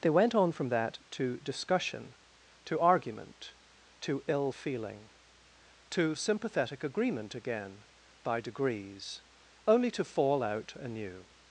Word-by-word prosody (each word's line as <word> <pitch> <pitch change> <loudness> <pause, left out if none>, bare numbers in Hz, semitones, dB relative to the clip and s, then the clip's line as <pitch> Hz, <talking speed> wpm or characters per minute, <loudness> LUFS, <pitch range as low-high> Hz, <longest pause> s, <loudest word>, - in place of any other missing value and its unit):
They 170 - +5
went 210 +9 +6
on 185 -5 +6
from 150 -4 -3
that 115 -2 0
to 125 -2 -2
discussion, 175 +8 -1 0.5
to - - -1
argument, 170 -10 +2 0.5
to 140 - -2
ill 140 -2 +1
feeling, 110 -6 -7 0.8
to 160 -3 +2
sympathetic 210 - -1
agreement 150 - -1
again 105 -4 -6 0.4
by 115 0 0
degrees, 105 -7 -4 0.4
only 235 +2 +7
to 195 -3 -1
fall 140 -1 +3
out 105 -1 -3
anew. 105 -8 -9
135 Hz, 120 wpm, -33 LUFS, 110-175 Hz, 0.8 s, only